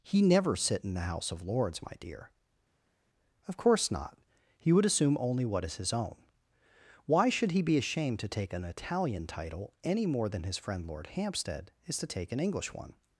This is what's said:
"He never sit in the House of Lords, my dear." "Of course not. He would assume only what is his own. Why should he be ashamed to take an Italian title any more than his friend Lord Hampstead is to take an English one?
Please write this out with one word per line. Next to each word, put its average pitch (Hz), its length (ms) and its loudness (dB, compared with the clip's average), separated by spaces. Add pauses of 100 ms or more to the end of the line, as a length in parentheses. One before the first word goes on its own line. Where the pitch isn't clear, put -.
"He 196 180 4
never 185 340 6
sit - 280 0
in 98 100 -2
the 90 80 -2
House 85 300 -4
of 82 120 -8
Lords, 98 380 -2
my - 180 -12
dear." - 320 -12 (1160)
"Of 185 100 -8
course - 320 4
not. - 280 -6 (400)
He 165 140 2
would 202 140 6
assume 147 340 4
only 123 260 0
what 98 180 0
is 85 120 -8
his 95 180 -4
own. 113 220 -4 (920)
Why 190 240 4
should 220 220 0
he 185 100 4
be 160 160 4
ashamed 135 420 0
to 110 80 -4
take 98 240 -4
an 90 120 -4
Italian 101 640 -4
title 82 460 -8 (100)
any 208 220 0
more 120 220 2
than 95 160 -4
his 95 140 -4
friend 90 300 -6
Lord 78 200 -8
Hampstead 170 640 -6 (140)
is - 120 -6
to 160 100 -6
take 90 240 -6
an 123 80 -2
English 165 340 -2
one? 69 200 -12 (260)